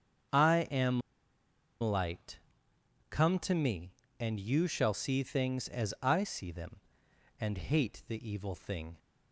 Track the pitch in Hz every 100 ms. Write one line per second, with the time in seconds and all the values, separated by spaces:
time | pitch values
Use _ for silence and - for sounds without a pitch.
0 | _ _ _ 139 156 170 156 135 127 127
1 | - _ _ _ _ _ _ _ 113 98
2 | 87 87 - - _ _ _ _ _ _
3 | _ - 160 185 - 175 139 87 90 _
4 | _ _ 117 107 98 143 175 - 113 101
5 | - 131 131 139 131 131 - 120 107 -
6 | 131 170 208 - 90 85 82 - _ _
7 | _ _ _ _ 107 98 78 156 123 -
8 | - 113 120 101 98 90 - 90 80 85
9 | _ _ _